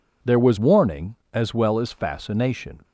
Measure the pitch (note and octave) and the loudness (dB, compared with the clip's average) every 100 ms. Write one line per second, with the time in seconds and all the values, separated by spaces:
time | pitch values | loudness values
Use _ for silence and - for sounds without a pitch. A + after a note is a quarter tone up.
0 | _ _ B2 A#2+ B2 G2+ A#2+ G#3 B2+ D2 | _ _ 0 4 4 4 4 4 2 -2
1 | F2 - _ A2 A2+ A#2 A2 A2 A#2+ - | -12 -14 _ -6 -4 0 0 0 -4 -6
2 | D#2 C#2+ - G#2+ B2+ A#2 - - _ | -8 -8 -6 -2 -2 -4 -12 -18 _